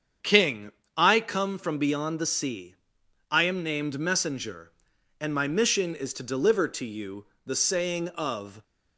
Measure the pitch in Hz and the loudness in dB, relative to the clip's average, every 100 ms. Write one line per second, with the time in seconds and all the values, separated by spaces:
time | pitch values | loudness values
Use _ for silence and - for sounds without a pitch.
0 | _ _ - 208 170 110 104 _ _ - | _ _ 6 6 6 0 -12 _ _ 4
1 | 175 226 220 190 196 190 175 147 143 147 | 6 6 2 -2 -2 -2 -4 0 0 0
2 | 156 160 160 - 143 104 87 _ _ _ | -2 -2 -2 -2 -4 -6 -12 _ _ _
3 | _ _ _ 156 175 185 160 147 147 135 | _ _ _ 2 4 0 -2 -2 -2 -2
4 | 165 185 165 131 107 87 82 _ _ _ | 0 0 -2 -4 -8 -10 -18 _ _ _
5 | _ _ 151 147 143 175 233 202 175 165 | _ _ -4 -2 0 2 2 2 -2 -4
6 | 135 - 123 131 185 220 156 - 117 107 | -8 -8 -4 2 2 4 0 -2 -8 -8
7 | 101 101 - _ - 127 - 180 175 175 | -8 -10 -16 _ -6 -2 0 0 -2 -2
8 | 170 - 147 113 101 104 _ _ _ | -4 -4 -4 -4 -8 -16 _ _ _